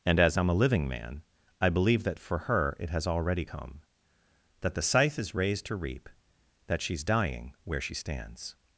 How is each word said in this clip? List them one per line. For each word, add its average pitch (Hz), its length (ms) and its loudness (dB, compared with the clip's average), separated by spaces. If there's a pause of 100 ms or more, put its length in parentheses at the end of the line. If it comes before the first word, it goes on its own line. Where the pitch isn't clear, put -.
And, 85 140 6
as 82 180 6
I'm 90 120 4
a 87 40 4
living 101 340 4
man, 62 340 -8 (380)
I 92 100 4
believe 92 340 4
that 92 160 -4
for - 200 -4
her 85 400 0
it 85 100 -6
has 80 160 -2
already 85 400 0
come; 67 380 -10 (800)
that 87 140 -2
the 85 80 -2
scythe 147 360 2
is 110 160 -8
raised 98 320 -2
to 113 80 -4
reap; 71 340 -8 (580)
that 87 140 -2
she's 82 220 -6
dying 69 520 -2 (100)
where 71 160 -4
she - 140 -8
stands. - 600 -10 (240)